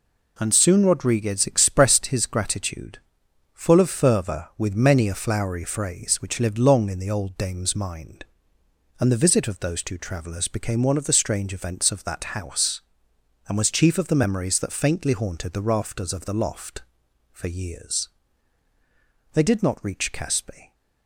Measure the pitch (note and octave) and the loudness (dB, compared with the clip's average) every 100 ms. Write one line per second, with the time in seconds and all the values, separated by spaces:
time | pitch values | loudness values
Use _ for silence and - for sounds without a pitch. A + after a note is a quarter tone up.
0 | _ _ _ _ A2 - - G3 G3 E3 | _ _ _ _ 0 4 6 6 4 4
1 | B2 A2+ G#2 G2 - - - - C3+ - | 2 0 0 -4 -2 2 2 6 6 4
2 | - B2+ - A#2+ F#2+ G2 - - - - | 2 -2 0 -2 -2 -4 -6 -8 -12 -18
3 | _ _ _ _ _ - - E3+ F#3 - | _ _ _ _ _ -6 6 6 6 4
4 | C3+ G#2+ E2+ D2+ - - G#2+ G2 C3+ C#3 | 4 4 0 -6 -8 -4 -2 4 6 6
5 | G#2 F#2+ - G#2+ G2 F2 E2 - G2 E2+ | 4 -2 -2 0 -2 -4 -6 -6 -6 -8
6 | - - - - A#2 G#2+ B2+ C3 G2+ F#2 | -4 -4 -4 -2 -2 2 4 4 2 -4
7 | G2 G#2 G2 F#2 G2 F2+ F2+ G#2 F#2+ E2 | -4 -2 -4 -6 -6 -4 -4 -4 -6 -8
8 | D2+ - - _ _ _ _ _ _ _ | -16 -18 -20 _ _ _ _ _ _ _
9 | B2 A#2 B2 - - F#2+ F2 E2+ - F2+ | 2 4 4 2 0 -6 -6 -6 -8 -10
10 | - F2+ D#2+ E2+ - - - A#2 B2+ D3 | -10 -10 -10 -8 -6 -4 -2 0 2 0
11 | C#3+ - - G2+ G2 F#2+ F2+ F2+ - G2+ | 0 -2 0 -2 -4 -8 -8 -2 -2 -2
12 | - E2 - A2 D2+ - - - _ _ | -8 -8 -8 -10 -8 -4 -4 -4 _ _
13 | _ _ _ _ - G2+ G#2+ - D#3+ F3 | _ _ _ _ -4 -2 0 4 4 4
14 | D#3+ D3+ G2 F#2+ F#2 - - - C#3+ E3+ | 0 2 2 0 -2 -2 -2 -2 0 0
15 | C#3+ G#2 G#2+ E2+ F2+ G2+ G#2+ A2 - - | 0 -2 -2 -4 -6 -4 0 0 -2 -8
16 | F2+ F2+ F#2 G#2 F#2 - - - - _ | -8 -6 -4 -2 -4 -6 -16 -16 -20 _
17 | _ _ _ - F2+ F2+ F2+ - - - | _ _ _ -10 -8 -6 -8 -10 -8 -6
18 | - _ _ _ _ _ _ _ _ _ | -8 _ _ _ _ _ _ _ _ _
19 | _ _ _ D#3 D#3 A#3 D#3 - G#2 - | _ _ _ 0 2 2 0 -2 -8 -6
20 | - - - - - - - _ _ _ | -6 -6 -6 -6 -6 -20 -20 _ _ _